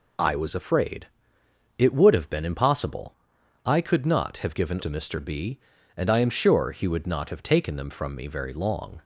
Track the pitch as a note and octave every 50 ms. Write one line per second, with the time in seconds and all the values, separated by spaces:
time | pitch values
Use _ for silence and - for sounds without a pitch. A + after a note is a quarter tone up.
0 | _ _ _ - E2+ D2+ D2 C#2+ D#2+ D#2+ - F2+ - - E3 D3 F#2+ - - -
1 | - - _ _ _ _ _ _ _ _ _ _ _ _ _ - A#2+ B2+ - C3
2 | F3+ G#3+ D3+ F2+ D2+ - D2 D#2 D#2+ E2+ F2 - B2 C#3 D3 - - E2 - -
3 | - - _ _ _ _ _ _ _ _ _ _ _ A#2 C#3 E3+ E3 - F3+ D3
4 | B2+ D#3 E3 A2 D2 - - - - F2 - - F2+ D2+ F2 F#2 - E2 D2 D2+
5 | - - - D#2 C#2 D#2+ D2+ D2 D#2+ A2 C3+ _ _ _ _ _ _ _ _ -
6 | F#2 F#2+ A2 A#2 B2 A#2+ - - - G#3 D#3 F2 C2+ B1 C2+ - G2+ F2+ E2 E2
7 | D2+ F2+ F2 D2 D2+ - - - - - D#3 E3+ - - D2+ C#2+ C#2 C#2+ - -
8 | - C#2+ C#2 C2 C2+ D2 C#2 C#2+ C2+ C2 C2 D2 F#2 G#2+ G2+ D2 - - D#2+ D#2
9 | _